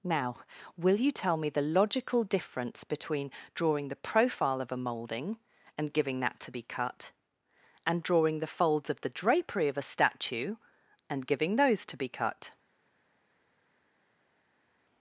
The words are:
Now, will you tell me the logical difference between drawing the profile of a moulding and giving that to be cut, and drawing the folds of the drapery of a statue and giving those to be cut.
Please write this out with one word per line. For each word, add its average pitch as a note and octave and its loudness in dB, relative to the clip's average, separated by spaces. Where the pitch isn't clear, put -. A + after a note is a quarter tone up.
Now, C#3 0
will F#3 6
you B3+ 2
tell F3 0
me D#3 0
the D3 0
logical G3+ 2
difference B2+ -4
between C#3+ -4
drawing D3 0
the C#3 -8
profile F3+ 2
of B2+ -4
a B2+ -2
moulding B2 -4
and D3+ -2
giving C3+ 0
that B2+ -2
to - -10
be B2 -8
cut, - -6
and E3+ 0
drawing D#3+ 4
the D#3 -6
folds D3+ 2
of C#3+ -4
the C3+ -2
drapery G#3 0
of C3+ -2
a C#3 -6
statue C#3 0
and C3+ -4
giving D#3 0
those B3+ 4
to - -14
be C3 -4
cut. - -6